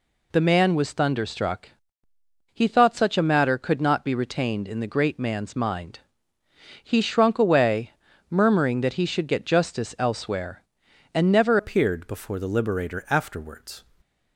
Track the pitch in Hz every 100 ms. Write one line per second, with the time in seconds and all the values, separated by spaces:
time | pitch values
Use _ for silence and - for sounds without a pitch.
0 | _ _ _ 165 165 175 185 160 143 -
1 | 143 123 110 - 95 90 - _ _ _
2 | _ _ _ _ _ _ 226 247 240 -
3 | 214 - 160 151 135 131 - 143 147 143
4 | 139 123 123 - 123 107 95 110 110 143
5 | 147 - 123 107 101 127 113 90 85 -
6 | _ _ _ _ _ _ - - - 233
7 | 214 - 226 226 208 151 117 107 120 _
8 | _ _ _ 175 220 196 139 123 127 -
9 | 180 - 156 165 - 170 170 - 113 -
10 | 123 110 - 95 90 90 _ _ _ _
11 | _ 160 180 202 226 220 202 196 113 87
12 | - 101 - 95 95 107 110 92 87 90
13 | - 151 - 85 78 - - - _ _
14 | _ _ _